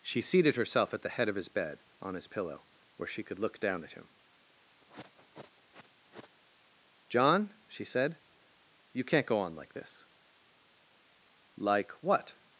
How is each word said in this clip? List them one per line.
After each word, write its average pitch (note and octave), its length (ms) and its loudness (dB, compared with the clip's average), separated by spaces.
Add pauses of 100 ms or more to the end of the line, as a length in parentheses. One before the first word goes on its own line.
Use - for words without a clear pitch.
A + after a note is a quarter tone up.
She - 200 -2
seated D3+ 340 4
herself A#2 380 2
at A2 100 -8
the - 60 -6
head A#2 200 0
of G2+ 60 -4
his F#2 120 -4
bed, D#2 360 -4 (180)
on F#2 140 -6
his E2+ 120 -10
pillow, E2+ 380 -8 (320)
where - 140 -8
she - 140 -8
could F2+ 180 -10
look - 180 -4
down F#2 240 -2
at D2 100 -16
him. - 160 -20 (3000)
"John," E3 440 4 (140)
she - 160 -12
said, C#3 340 -2 (760)
"you B2+ 100 -4
can't C#3+ 220 2
go A2+ 140 2
on E2+ 160 -2
like - 180 -16
this" - 320 -14 (1500)
"Like G2+ 340 2 (100)
what?" F3 340 0 (240)